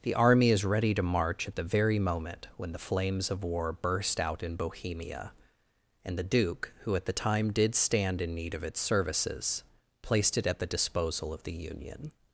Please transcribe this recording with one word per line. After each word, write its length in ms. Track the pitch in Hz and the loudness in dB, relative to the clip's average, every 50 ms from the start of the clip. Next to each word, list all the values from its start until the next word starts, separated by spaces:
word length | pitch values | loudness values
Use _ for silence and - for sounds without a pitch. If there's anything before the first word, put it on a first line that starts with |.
| - | -2
The 120 | 123 95 | 0 2
army 340 | 117 117 120 123 127 123 117 | 6 8 8 8 8 8 6
is 160 | 110 98 101 | 6 4 4
ready 280 | 95 101 107 113 110 104 | 2 2 4 4 2 2
to 80 | 101 92 | 2 2
march 440 | 87 87 87 82 82 82 - - | 2 2 2 2 0 -2 -4 -6
at 80 | 101 - | -6 -4
the 80 | - 87 | -6 -4
very 360 | 87 - 104 107 110 107 107 | 0 2 2 4 4 2 2
moment 480 | 98 87 85 85 80 82 - - - - - | 2 0 0 -2 -4 -8 -10 -12 -14 -16 -10
when 140 | - 92 82 | -8 -8 -6
the 80 | 80 85 | -8 -8
flames 500 | - - 95 92 95 95 95 92 92 - | -6 -2 -2 0 0 0 0 -2 -2 -2
of 140 | 98 95 95 | -4 -4 -2
war 280 | 87 85 85 82 82 | -2 -2 -2 -2 -4
burst 480 | 82 - - 90 92 95 101 - - - | -4 -2 -2 0 0 0 0 -2 -2 0
out 220 | 85 80 80 - | -2 -2 -2 -4
in 140 | 87 85 85 | -6 -6 -4
Bohemia, 800 | 82 85 82 - - - 90 85 82 82 82 - - - - - - - _ _ _ _ _ _ _ _ _ _ _ _ | -4 -4 -6 -6 -8 -8 -8 -8 -6 -8 -8 -8 -10 -10 -12 -16 -18 -20 _ _ _ _ _ _ _ _ _ _ _ _
and 140 | 98 87 | -6 -4
the 80 | 87 92 | -4 -2
duke, 480 | 95 127 123 104 85 85 - - - - - | 2 2 2 2 2 -2 -6 -10 -12 -12 -10
who 140 | - 117 98 | -4 -2 -2
at 80 | 87 - | 0 -2
the 80 | - | -2
time 400 | - - - 110 107 107 110 107 | -4 -2 0 2 2 2 2 2
did 220 | 101 110 107 113 113 | 4 4 2 4 4
stand 480 | - - - - 104 98 95 92 90 | 0 0 2 2 2 2 0 0 -2
in 120 | 87 85 85 | -2 -4 -4
need 200 | 82 82 85 85 | -4 -4 -6 -6
of 100 | 80 82 | -6 -6
its 160 | 82 - - | -6 -6 -6
services, 840 | - - 113 101 90 80 78 - - - 71 - - - - - - - _ _ _ _ _ _ | -2 2 2 2 2 2 -2 -2 -2 -2 -4 -4 -4 -4 -6 -6 -8 -16 _ _ _ _ _ _
placed 360 | - - 117 107 101 - - 120 | -4 0 2 2 2 2 0 2
it 80 | 98 | 0
at 120 | 95 90 - | 0 -2 -2
the 80 | 92 | -4
disposal 680 | 87 - - - - - 87 85 82 78 - 80 78 78 | -4 -2 -2 -2 -2 0 -2 -2 0 -2 -4 -6 -6 -8
of 100 | - - | -8 -8
the 80 | 92 | -8
Union. 600 | 85 80 80 - - - - - - - - 156 _ _ _ _ | -8 -8 -8 -8 -10 -10 -10 -12 -10 -10 -12 -12 _ _ _ _